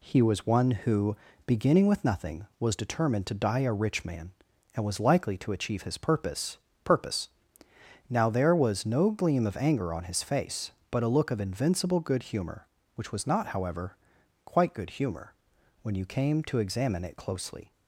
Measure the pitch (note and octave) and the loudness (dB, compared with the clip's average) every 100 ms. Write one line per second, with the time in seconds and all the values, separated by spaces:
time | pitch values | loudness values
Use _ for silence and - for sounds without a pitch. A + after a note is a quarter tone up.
0 | - C3+ A2+ G2+ - A#2 B2+ A2 - G#2 | 2 4 4 2 2 4 4 2 0 2
1 | G#2 G#2 - _ - A2+ C3+ E3+ G3+ G3+ | 0 -2 -12 _ -2 0 6 6 6 2
2 | B2+ G2 E2 D#2 G2+ _ A#2 G2+ G#2+ - | 0 -2 -4 -10 -14 _ -2 -2 -6 -2
3 | D#3+ G#2+ F#2 G2+ G#2 B2 C3+ G2+ G#2+ - | 0 0 -2 -2 0 2 0 0 -2 -2
4 | - E2 E2+ _ _ _ _ - G#2 G2 | -8 -10 -12 _ _ _ _ -4 -4 2
5 | A2+ F3 - F#2 - F#2+ - G2+ - - | 4 4 2 -6 -6 -6 -4 -6 -6 -6
6 | - D#3 E2+ C#2+ - - _ _ - E3 | 0 0 0 -6 -8 -12 _ _ 2 2
7 | - - - _ _ _ - _ - - | 2 -8 -8 _ _ _ -20 _ -20 -20
8 | _ A#2+ A2+ A2+ D3+ F3 A#2+ G2 A2 B2 | _ 2 4 4 4 4 2 2 -2 2
9 | G3+ G#3+ F3 C3+ G#2+ - C#3+ C3+ F2 E2 | 2 2 0 2 0 0 0 2 0 -4
10 | F2+ F2+ - C#3+ - - - _ _ A#2+ | -4 -6 -2 -4 -2 -8 -10 _ _ -2
11 | A#2 C3+ D3+ A2+ G2 F#2+ D3 F3+ F3+ F3+ | 2 2 0 -2 -4 0 0 0 0 -2
12 | D#3+ C3 - A2 E2+ - _ _ _ - | 0 -2 -2 -6 -4 -10 _ _ _ -12
13 | - G#2+ - F#3+ - G2+ F#2 F2 F#2 _ | -8 -6 -2 -2 -2 -4 -4 -4 -8 _
14 | _ _ _ _ - - F3+ - F#2 - | _ _ _ _ -2 2 2 -2 -10 -4
15 | C#3 F2 - _ _ _ _ _ A2+ F#2+ | -4 -4 -14 _ _ _ _ _ -6 -4
16 | F#2 - C#3 D#3 D3+ B2+ G2 A#2 C3 F2+ | -4 -2 0 0 0 -2 -2 -2 -2 -2
17 | F2 - - F#2 - - G2+ _ | -6 -8 -8 -6 -8 -14 -18 _